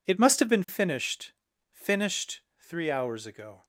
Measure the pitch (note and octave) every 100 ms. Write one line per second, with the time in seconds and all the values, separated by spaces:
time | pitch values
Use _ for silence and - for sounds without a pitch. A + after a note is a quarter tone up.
0 | - F#3 B3+ - A#3 A3+ F3+ - F#3+ C3+
1 | - - - _ _ _ _ _ - G3+
2 | G#3 - - - _ _ - E3+ D#3+ C3+
3 | B2+ A2+ A2 G#2 G#2+ F#2